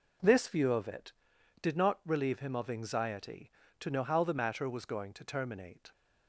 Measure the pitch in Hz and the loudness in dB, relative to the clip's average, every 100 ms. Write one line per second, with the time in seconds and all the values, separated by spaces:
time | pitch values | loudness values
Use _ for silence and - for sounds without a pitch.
0 | _ _ 190 247 - 165 135 117 101 - | _ _ 6 6 4 2 4 2 0 -10
1 | - _ _ _ _ _ 165 151 190 - | -14 _ _ _ _ _ -2 2 2 2
2 | 160 156 135 120 139 123 117 113 110 117 | -2 0 2 0 -2 -4 -4 -6 -2 -2
3 | 113 101 120 117 - _ _ _ 170 135 | -2 -4 -10 -14 -16 _ _ _ -4 -2
4 | 131 160 170 147 113 - 135 120 - 110 | 2 2 2 0 -2 -2 -4 -6 -6 -6
5 | 98 - - 139 127 101 87 - - _ | -6 -12 -8 -6 -4 -8 -12 -16 -20 _
6 | _ _ | _ _